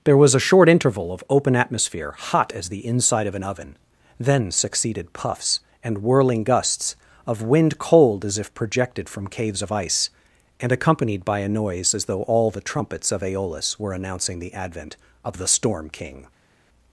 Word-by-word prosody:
There 145 -3 +6
was 145 -1 +8
a 135 - +5
short 185 +4 +7
interval 135 - +3
of 90 - -12
open 140 -1 +3
atmosphere 120 -3 -1
hot - - 0
as 90 - -8
the 100 +1 -11
inside 120 -2 +2
of 100 - -7
an 100 - -7
oven. 90 -8 -10 0.4
Then 130 -5 +1
succeeded 100 +2 -1
puffs, - - -2 0.2
and 110 -4 -5
whirling 125 -1 +3
gusts, - - +1 0.3
of 115 -2 -4
wind 155 +6 +3
cold 115 - +5
as 100 +1 -2
if 100 - -9
projected 125 +2 -3
from 100 -2 -10
caves 105 -2 -5
of 100 - -8
ice, 100 -7 0 0.5
and 125 - -4
accompanied 125 - +1
by 105 +1 -2
a 100 0 -4
noise 100 -4 0
as 105 -3 -3
though 95 - -4
all 115 -1 +2
the 100 -2 -11
trumpets - - -4
of - - -4
Aeolus 95 0 -4
were 105 -2 -6
announcing 95 -1 -5
the 90 +4 -12
advent 85 -5 -11 0.3
of - - -9
the - - -9
Storm 80 -1 +2
King! 80 - -14
105 Hz, 180 wpm, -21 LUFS, 95-125 Hz, 0.5 s, was